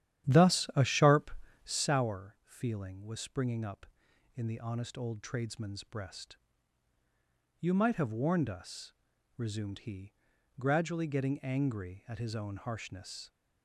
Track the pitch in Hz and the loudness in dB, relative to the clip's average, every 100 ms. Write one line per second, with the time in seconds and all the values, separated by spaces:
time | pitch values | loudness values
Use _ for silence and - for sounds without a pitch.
0 | _ _ - 139 180 - - - 127 - | _ _ 6 8 10 6 0 2 4 6
1 | 147 147 - - - - - - - 139 | 8 8 2 -12 -14 -20 -8 -4 2 2
2 | 117 95 98 _ _ - 123 107 95 95 | 2 -4 -12 _ _ -8 -4 -4 -8 -10
3 | 107 113 - - 127 117 107 98 - _ | -12 -10 -6 -2 0 0 -4 -8 -18 _
4 | _ _ _ - 113 113 117 117 120 - | _ _ _ -6 -4 -4 -4 -4 -4 -6
5 | 120 107 - 123 110 - 104 98 - 110 | -6 -6 -6 -4 -4 -6 -8 -8 -10 -10
6 | 92 - - - _ _ _ _ _ _ | -10 -12 -18 -20 _ _ _ _ _ _
7 | _ _ _ _ _ _ 165 190 226 226 | _ _ _ _ _ _ 0 4 4 2
8 | 131 110 147 180 120 90 - - - _ | 0 0 2 2 0 -4 -12 -16 -16 _
9 | _ _ _ - 113 107 101 98 - 95 | _ _ _ -6 -4 -4 -6 -8 -10 -12
10 | 98 _ _ _ _ - 131 151 165 170 | -14 _ _ _ _ -4 2 2 0 -4
11 | 160 139 131 139 135 131 143 107 90 95 | -2 0 0 -2 -2 0 0 0 -8 -12
12 | - 113 117 113 104 98 - 110 - 110 | -10 -6 -4 -4 -6 -6 -8 -8 -8 -12
13 | - - - _ _ _ | -12 -14 -16 _ _ _